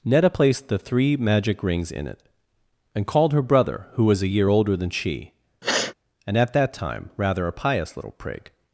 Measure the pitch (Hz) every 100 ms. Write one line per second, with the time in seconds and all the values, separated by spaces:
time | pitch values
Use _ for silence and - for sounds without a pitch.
0 | 117 139 180 - 139 127 - 98 - 123
1 | 135 143 110 104 104 95 98 87 85 -
2 | 69 50 _ _ _ _ _ _ _ 107
3 | 98 151 160 147 127 135 - 58 - -
4 | 110 98 95 101 98 104 104 92 90 -
5 | - 67 - _ _ _ - - - -
6 | _ _ - 113 120 143 135 - 76 53
7 | 92 - 98 92 85 - 139 123 76 -
8 | 53 _ - 50 - _ _